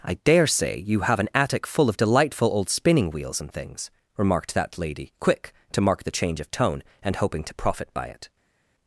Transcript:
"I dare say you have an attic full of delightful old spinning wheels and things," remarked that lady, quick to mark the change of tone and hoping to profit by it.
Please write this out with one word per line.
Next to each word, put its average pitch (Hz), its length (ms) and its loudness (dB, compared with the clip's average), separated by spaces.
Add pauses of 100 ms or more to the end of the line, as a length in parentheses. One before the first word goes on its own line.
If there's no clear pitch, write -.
"I 90 200 -4
dare 156 240 6
say 67 360 -2
you 104 180 0
have 113 180 2
an 107 160 -2
attic 135 320 0
full 147 220 2
of 104 80 -4
delightful 120 520 2
old 98 200 0
spinning 113 420 2
wheels 71 300 -8
and 76 120 -10
things," - 380 -12 (260)
remarked 95 380 0
that - 240 -2
lady, 76 420 -6
quick - 320 0 (200)
to 101 100 0
mark 98 220 2
the - 120 -6
change 82 240 -2
of 76 100 -10
tone 82 320 -2 (200)
and 98 140 -2
hoping 82 280 -2
to - 100 -12
profit - 380 -4
by 64 140 -6
it. - 240 -16 (580)